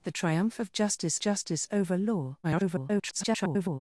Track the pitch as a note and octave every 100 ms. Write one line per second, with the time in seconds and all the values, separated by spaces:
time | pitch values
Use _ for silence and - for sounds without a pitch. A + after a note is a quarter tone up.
0 | - - F3 D#3+ A3 - A3 - G#3 -
1 | E3 - G#3 G3+ - D#3+ - G3+ F#3 F3+
2 | G#3 G#3 C3 C#3 E3 D#3 F#3+ D3 C3 G#3
3 | - - - A3 F#3 F3 F3+ C3+